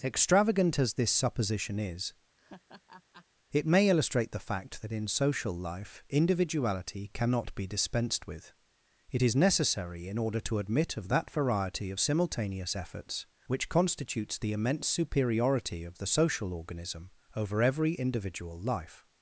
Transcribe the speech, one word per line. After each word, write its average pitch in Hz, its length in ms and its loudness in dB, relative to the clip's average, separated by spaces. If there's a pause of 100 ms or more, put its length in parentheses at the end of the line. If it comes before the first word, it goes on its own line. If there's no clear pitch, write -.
Extravagant 180 760 4
as 127 160 2
this 117 160 2
supposition 104 680 0
is, 90 340 -6 (1400)
it 151 160 0
may 190 240 6
illustrate 139 400 2
the - 140 -6
fact - 360 -6
that 110 120 -6
in 107 140 -4
social 135 460 0
life 90 560 -8
individuality 143 1000 0
cannot 120 460 0
be 98 120 -4
dispensed 117 600 -2
with. 80 260 -14 (580)
It 123 120 2
is 117 140 4
necessary 95 720 2
in 98 100 -6
order 113 240 -2
to 110 180 -2
admit 110 380 0
of 92 120 -8
that 139 200 0
variety 104 600 -2
of 95 100 -6
simultaneous 107 760 -2
efforts - 500 -8 (220)
which 127 220 -2
constitutes 147 680 0
the 107 140 -2
immense 120 360 0
superiority 120 1000 0
of 82 140 -14
the 98 60 -4
Social 147 460 0
Organism 85 600 -8 (240)
over 104 260 0
every 151 320 2
individual 98 640 -4
life. 92 480 -6 (160)